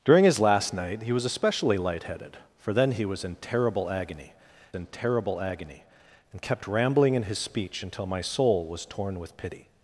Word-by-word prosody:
During 185 - +9
his 185 -6 +7
last 105 -1 +4
night 95 +4 -6
he 120 - -4
was 125 0 +1
especially 125 - +2
lightheaded, 90 -2 -6 0.2
for - - -4
then 130 +1 +4
he 110 -2 -2
was 95 -2 -5
in 90 -2 -7
terrible 120 +3 -1
agony 90 -7 -7 0.4
in 90 -2 -8
terrible 120 0 -2
agony, 90 -7 -8 0.5
and - - -15
kept - - -4
rambling 130 +6 +4
in 125 -3 +1
his 105 0 -4
speech 100 -4 -5
until 95 +2 -8
my 95 -1 -4
soul 90 -2 +2
was 85 +1 -9
torn 100 -3 -6
with 85 -1 -13
pity. - - -12
100 Hz, 190 wpm, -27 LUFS, 90-120 Hz, 0.5 s, During